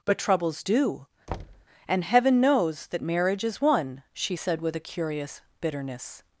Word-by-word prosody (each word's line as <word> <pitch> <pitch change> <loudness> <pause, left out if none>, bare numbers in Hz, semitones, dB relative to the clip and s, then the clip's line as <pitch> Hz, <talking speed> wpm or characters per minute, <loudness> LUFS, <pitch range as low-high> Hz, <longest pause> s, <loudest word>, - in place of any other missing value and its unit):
But 200 - +2
troubles 170 -5 0
do. 235 +8 0 0.8
And 185 -1 +1
heaven 245 +6 +5
knows 245 - +3
that 175 - -5
marriage 180 +4 0
is 225 -2 -3
one," 145 - +1
she 185 - -2
said 170 -1 -3
with 165 0 -3
a - - -5
curious 150 -4 -6 0.2
bitterness. 140 -5 -6
175 Hz, 150 wpm, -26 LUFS, 155-210 Hz, 0.8 s, heaven